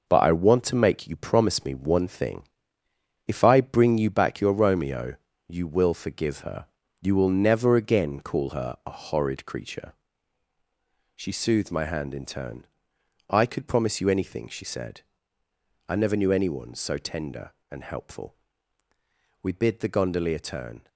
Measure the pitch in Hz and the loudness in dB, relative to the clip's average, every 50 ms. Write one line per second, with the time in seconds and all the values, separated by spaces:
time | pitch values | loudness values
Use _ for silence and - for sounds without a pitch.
0 | _ _ 87 69 50 76 82 85 90 104 120 127 - - - 123 113 98 85 - | _ _ 4 6 6 4 2 4 6 6 6 6 2 -2 2 4 4 4 4 2
1 | - - 82 - - - - 113 113 101 - - - 67 67 64 67 76 85 87 | -6 -12 -12 -10 -4 2 4 4 4 4 0 -2 -6 -6 -8 -6 0 2 2 2
2 | 90 90 - - - 57 50 50 - _ _ _ _ _ _ _ _ _ _ _ | 2 -2 -4 -6 -6 -6 -6 -10 -16 _ _ _ _ _ _ _ _ _ _ _
3 | _ _ _ _ _ - 107 - - 113 127 135 123 - - 117 117 120 117 110 | _ _ _ _ _ -8 0 4 6 8 8 6 4 4 4 4 6 6 6 4
4 | 110 107 98 110 95 67 - - 101 101 101 104 107 98 95 90 76 67 67 62 | 2 2 2 2 2 2 2 0 0 0 4 4 4 4 4 2 0 -4 -4 -6
5 | 62 64 65 _ _ _ _ _ _ - 85 87 87 78 73 92 90 87 82 - | -8 -8 -10 _ _ _ _ _ _ -10 -8 -6 -6 -2 0 2 2 2 2 -2
6 | - - 71 - 80 73 69 - - - 50 - - _ _ _ _ _ _ _ | -8 -12 -6 -4 -4 -4 -4 -6 -10 -10 -10 -10 -14 _ _ _ _ _ _ _
7 | - 95 98 95 95 95 95 95 101 107 113 113 120 123 120 117 107 - 117 104 | -2 0 2 2 2 2 2 2 4 4 2 4 4 4 2 2 2 2 2 2
8 | 85 73 71 71 - - - 80 69 67 76 69 64 62 - _ _ - - - | 2 0 -6 -10 -10 -4 -4 -4 -4 -4 -6 -6 -8 -8 -10 _ _ -16 -16 -14
9 | - - - 76 73 67 67 - - - - - - - - - - 87 _ _ | -10 -4 -2 -2 -2 -2 -4 -6 -10 -10 -10 -10 -10 -10 -14 -14 -14 -16 _ _
10 | _ _ _ _ _ _ _ _ _ _ _ _ _ _ _ _ _ _ _ _ | _ _ _ _ _ _ _ _ _ _ _ _ _ _ _ _ _ _ _ _
11 | _ _ _ - - 95 - - - 117 113 107 98 - 87 80 78 76 85 78 | _ _ _ -12 -10 -8 -8 -4 0 0 2 2 0 -2 -4 -4 -4 -2 -4 -4
12 | 71 69 67 69 67 - - 73 65 60 55 64 - _ _ _ _ _ _ _ | -6 -6 -8 -10 -10 -10 -10 -10 -10 -10 -12 -14 -18 _ _ _ _ _ _ _
13 | _ _ _ _ _ - 95 104 117 117 - 139 127 - - 120 113 107 - - | _ _ _ _ _ 0 2 2 2 2 -2 -8 -6 0 0 0 2 0 -2 0
14 | 92 98 95 95 92 - - - 57 - - - - - - - 58 - - - | 0 0 2 0 -2 -4 -8 -12 -12 -10 -14 -14 -12 -10 -10 -10 -10 -10 -14 -18
15 | _ _ _ _ _ _ _ _ _ _ _ _ _ _ _ _ _ - 87 101 | _ _ _ _ _ _ _ _ _ _ _ _ _ _ _ _ _ -4 -2 0
16 | 110 104 104 104 98 95 95 92 98 90 71 65 60 60 62 - - - 73 71 | 0 0 0 2 2 2 2 2 0 -2 -4 -6 -10 -12 -12 -12 -6 -6 -6 -6
17 | _ - - 82 78 71 62 58 50 - _ _ _ _ 73 67 - - - 60 | _ -8 -8 -8 -8 -8 -10 -12 -14 -16 _ _ _ _ -14 -14 -10 -10 -10 -10
18 | _ - - - 50 - _ _ _ _ _ _ _ _ _ _ _ _ _ _ | _ -14 -14 -14 -14 -14 _ _ _ _ _ _ _ _ _ _ _ _ _ _
19 | _ _ _ _ _ _ _ _ - 95 92 _ 113 117 98 _ - - - 101 | _ _ _ _ _ _ _ _ -8 -8 -2 _ 0 0 0 _ -6 -2 0 0
20 | 95 92 87 87 85 85 80 73 - - - 71 62 57 57 57 _ _ _ | 0 2 0 -2 -2 -2 -2 -4 -6 -10 -10 -10 -10 -12 -16 -18 _ _ _